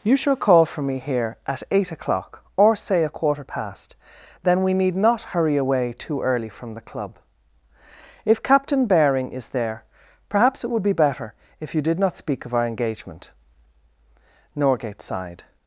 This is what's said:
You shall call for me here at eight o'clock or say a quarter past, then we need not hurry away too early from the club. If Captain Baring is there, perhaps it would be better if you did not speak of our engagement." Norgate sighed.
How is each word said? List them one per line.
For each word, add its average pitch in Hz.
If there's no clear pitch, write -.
You 226
shall 277
call 170
for -
me 135
here 123
at 135
eight 196
o'clock -
or 214
say 180
a 151
quarter 147
past, -
then 185
we 190
need 185
not 214
hurry 156
away 131
too 147
early 117
from 117
the 113
club. 104
If 220
Captain 269
Baring 147
is 127
there, 113
perhaps 240
it -
would 226
be 196
better 139
if -
you 156
did 165
not 185
speak -
of 120
our 120
engagement." 110
Norgate 131
sighed. 92